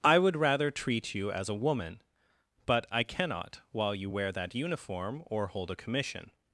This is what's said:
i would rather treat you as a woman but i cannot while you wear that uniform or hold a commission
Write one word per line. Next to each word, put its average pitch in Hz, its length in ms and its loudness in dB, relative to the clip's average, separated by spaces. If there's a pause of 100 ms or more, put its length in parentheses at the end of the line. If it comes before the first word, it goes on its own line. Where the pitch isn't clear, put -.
i 156 140 10
would 180 180 6
rather 147 360 2
treat - 420 -2
you 98 180 -2
as 95 160 -2
a 107 60 -2
woman 110 480 -2 (640)
but 120 260 2
i 117 120 2
cannot 104 580 -4 (100)
while 107 220 0
you 98 160 -4
wear 98 240 -2
that 92 220 -6
uniform 120 720 -6
or 107 220 -2
hold 92 220 -6
a 90 60 -6
commission - 560 -4 (220)